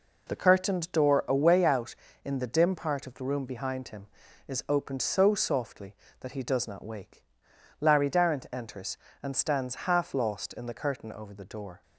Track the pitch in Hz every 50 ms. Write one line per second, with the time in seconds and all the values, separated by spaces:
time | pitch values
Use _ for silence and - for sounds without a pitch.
0 | _ _ _ _ _ - 107 - - 185 185 185 185 - 190 180 165 - - 160
1 | 147 147 143 139 - - 135 139 147 165 175 185 180 160 139 127 117 - - _
2 | - - _ _ _ - 139 131 127 113 - 160 170 185 185 - - 160 147 135
3 | - 131 - - 131 131 143 143 135 123 131 110 135 131 131 131 127 - - 104
4 | 101 - _ _ - - - _ _ - 135 - - - 147 143 143 - 135 131
5 | - - - 190 190 208 208 196 - - 156 131 117 - - - 101 98 - _
6 | _ - _ _ - 127 - 135 123 - 135 123 - 117 101 95 - 107 110 104
7 | 90 _ - _ _ _ _ _ _ _ _ _ - _ _ _ 151 156 151 143
8 | 143 143 135 180 175 175 156 135 - - - 127 117 107 - 98 95 - - _
9 | _ - - _ - 139 131 - - 160 147 135 127 127 - - - - 180 175
10 | 170 - - 135 120 107 104 101 - - - - 123 120 113 - - 147 135 -
11 | - 110 101 104 107 101 104 104 95 92 - 107 104 95 87 - _ _ _